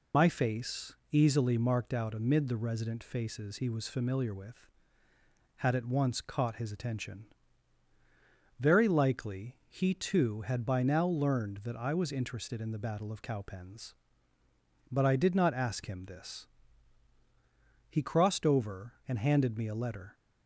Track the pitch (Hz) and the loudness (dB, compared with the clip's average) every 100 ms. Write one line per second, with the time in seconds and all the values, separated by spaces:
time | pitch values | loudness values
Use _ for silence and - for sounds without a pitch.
0 | _ 143 170 - 120 110 - - - - | _ 4 4 4 0 0 -6 -10 -12 -18
1 | _ 151 151 139 123 117 120 123 113 123 | _ 6 6 6 4 2 2 0 0 -4
2 | 110 110 117 151 139 117 117 113 113 113 | -2 -2 2 2 2 -2 -2 -2 -4 -6
3 | - 123 113 - 104 104 127 113 - 131 | -6 -6 -4 -6 -10 -4 -4 -4 -4 -2
4 | 123 131 120 98 98 - - _ _ _ | 0 0 -2 -4 -12 -18 -20 _ _ _
5 | _ _ _ _ _ _ 131 123 117 131 | _ _ _ _ _ _ 0 0 0 0
6 | 131 - - - 120 - 113 107 120 110 | 0 -2 -6 -2 -2 -2 -8 -6 -6 -6
7 | - 98 110 _ _ _ _ _ _ _ | -8 -12 -18 _ _ _ _ _ _ _
8 | _ _ _ _ _ - 135 185 226 160 | _ _ _ _ _ 0 6 6 6 4
9 | 135 127 107 95 113 - _ - 185 185 | 4 2 -6 -8 -10 -14 _ -2 0 0
10 | - 190 120 107 113 127 113 127 127 151 | 0 2 2 0 -4 -2 0 2 2 2
11 | 180 165 143 131 107 101 110 117 123 165 | 2 2 2 2 -2 -6 -8 -4 -2 -2
12 | 160 139 120 117 - 113 110 110 113 104 | -2 -2 -4 -6 -8 -6 -6 -4 -4 -4
13 | 107 110 - 107 98 95 92 107 - _ | -6 -8 -6 -6 -8 -12 -12 -14 -16 _
14 | _ _ _ _ _ _ _ _ _ 127 | _ _ _ _ _ _ _ _ _ 2
15 | 135 131 180 185 175 123 123 - - 90 | 4 4 2 4 2 2 -2 -4 -8 -10
16 | 92 90 - - - _ - _ _ _ | -10 -14 -14 -16 -18 _ -20 _ _ _
17 | _ _ _ _ _ _ _ _ _ 156 | _ _ _ _ _ _ _ _ _ -4
18 | - 160 190 - 156 139 107 95 113 _ | 0 2 4 4 2 2 0 -10 -14 _
19 | - 120 131 147 131 110 110 110 120 101 | -6 -2 2 4 2 -2 -4 -4 -6 -6
20 | 98 _ _ _ | -14 _ _ _